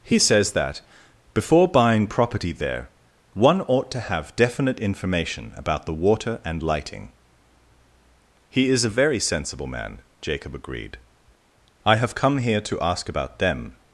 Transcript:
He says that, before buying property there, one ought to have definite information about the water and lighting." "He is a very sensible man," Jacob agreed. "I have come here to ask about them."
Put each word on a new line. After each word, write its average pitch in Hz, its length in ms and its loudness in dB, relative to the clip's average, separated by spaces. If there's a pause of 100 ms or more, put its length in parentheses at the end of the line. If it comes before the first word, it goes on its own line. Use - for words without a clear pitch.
He 226 160 2
says 104 340 4
that, 73 280 -2 (520)
before 165 340 4
buying 117 400 4
property 107 440 -2
there, 64 380 -6 (440)
one 147 340 4
ought 127 240 -2
to 127 80 -8
have 82 360 -6
definite 127 440 0
information 92 760 -4
about 76 300 -4
the 80 80 -6
water 107 500 0
and 82 200 -6
lighting." 71 480 -6 (1400)
"He 131 220 2
is 123 160 2
a 107 100 -2
very 131 240 2
sensible 73 480 -4
man," 55 340 -10 (200)
Jacob 73 320 -6
agreed. 64 420 -12 (880)
"I 110 120 6
have 113 180 -2
come 139 240 2
here 113 240 0
to - 180 -6
ask 87 300 -2
about 76 300 -6
them." 73 360 -2 (180)